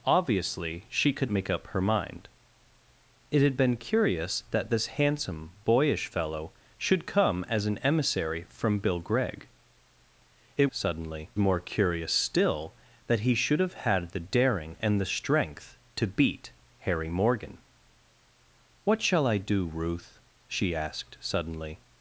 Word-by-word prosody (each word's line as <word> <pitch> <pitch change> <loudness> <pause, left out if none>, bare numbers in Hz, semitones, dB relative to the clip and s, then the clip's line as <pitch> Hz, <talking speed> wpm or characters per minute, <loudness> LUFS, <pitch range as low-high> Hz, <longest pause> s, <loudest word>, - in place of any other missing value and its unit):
Obviously 90 - +1
she 145 +2 +3
could 135 -4 -2
make 95 -2 -1
up - - -2
her 95 - -2
mind. 105 -1 -1 1.0
It 145 -2 +5
had 140 -2 +4
been 125 -3 +3
curious 115 - 0
that - - -1
this 115 -1 +2
handsome, 145 - -1
boyish 135 +6 +3
fellow 80 -1 -4 0.3
should 190 -3 +1
come 95 - +2
as 105 -2 0
an 105 -1 -1
emissary 115 - +1
from 105 -3 0
Bill 90 -3 0
Gregg. - - -2 1.1
It 140 -1 +4
suddenly 80 -9 -4
more 95 -3 +3
curious 85 -4 0
still 80 +1 +2 0.3
that 115 -3 +2
he 125 +2 +3
should 150 +8 +2
have 185 -1 0
had 95 -7 0
the 95 - -5
daring 90 -5 +1
and 105 -2 +2
the 95 - 0
strength - - -1 0.2
to - - 0
beat - - +1 0.3
Harry 80 -2 -2
Morgan. 105 +6 0 1.2
"What 215 +2 +3
shall 160 -8 +4
I 110 - +3
do, 100 -2 -1
Ruth?" 85 +2 -6 0.3
she 90 -4 0
asked 75 -1 -5
suddenly. 80 -1 -4
100 Hz, 140 wpm, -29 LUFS, 85-130 Hz, 1.2 s, It